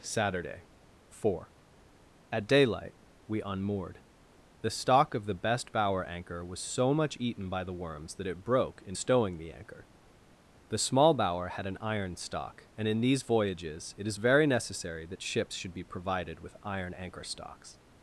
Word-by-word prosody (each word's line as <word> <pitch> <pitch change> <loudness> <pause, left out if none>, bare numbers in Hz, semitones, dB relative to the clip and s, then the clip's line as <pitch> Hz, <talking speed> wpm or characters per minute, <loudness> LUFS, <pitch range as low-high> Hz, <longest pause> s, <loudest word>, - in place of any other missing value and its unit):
Saturday - - -2 0.4
four. - - -2 0.8
At 110 -2 -2
daylight 135 -7 +5 0.3
we 110 0 -3
unmoored: 100 -1 -4 0.6
the 110 - 0
stock 130 +7 +5
of 115 -6 -4
the 105 - -2
best 115 +9 -1
bower 100 -5 +2
anchor 85 0 -9
was 90 +1 -9
so 130 +1 +2
much 150 0 +2
eaten 115 -6 -4
by 95 0 -3
the 95 0 -8
worms 80 -2 -9
that 95 - -8
it 90 -1 -6
broke 125 +4 +1
in 95 -3 -9
stowing 100 -3 +2
the 80 0 -11
anchor: - - -17 0.8
the 110 - -2
small 140 +9 +7
bower 90 -6 0
had 100 - -7
an 95 -1 -6
iron 105 -5 -3
stock, - - -8
and 110 0 -2
in 110 +1 +2
these 130 +1 +4
voyages 95 - -1
it 100 +1 -8
is 105 -2 -3
very 135 +8 +7
necessary 95 - -1
that 90 +2 -12
ships - - -1
should 95 - -6
be 90 +1 -9
provided 90 -3 -5
with 85 +2 -15
iron 95 -3 -5
anchor 90 -1 -11
stocks. - - -10
100 Hz, 170 wpm, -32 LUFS, 90-115 Hz, 0.8 s, small